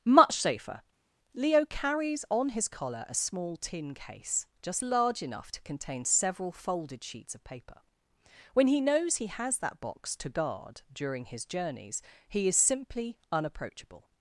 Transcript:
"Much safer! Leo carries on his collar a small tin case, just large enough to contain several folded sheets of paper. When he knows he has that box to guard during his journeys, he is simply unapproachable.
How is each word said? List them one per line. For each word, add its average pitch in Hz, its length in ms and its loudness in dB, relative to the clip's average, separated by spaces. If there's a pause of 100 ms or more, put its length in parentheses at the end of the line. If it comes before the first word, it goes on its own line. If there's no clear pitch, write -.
"Much 302 280 10
safer! - 480 -2 (520)
Leo 302 320 4
carries 302 640 -2
on 254 220 2
his 226 180 -2
collar 120 400 -6
a - 60 -10
small 175 420 -4
tin 151 380 -8
case, - 500 -8 (160)
just 180 220 -4
large 240 400 2
enough 117 280 -8
to - 120 -12
contain 135 420 -8
several 185 460 0
folded 160 540 -6
sheets - 320 -14
of - 80 -20
paper. - 380 -16 (720)
When 262 140 8
he 277 140 6
knows 302 360 2
he 226 100 -4
has 240 320 -4
that - 200 -4
box - 380 -8
to - 120 -8
guard 127 540 -4 (100)
during 135 340 -4
his 117 180 -10
journeys, 143 580 -6 (260)
he 196 200 2
is 185 80 4
simply 247 600 0 (120)
unapproachable. - 760 -4 (120)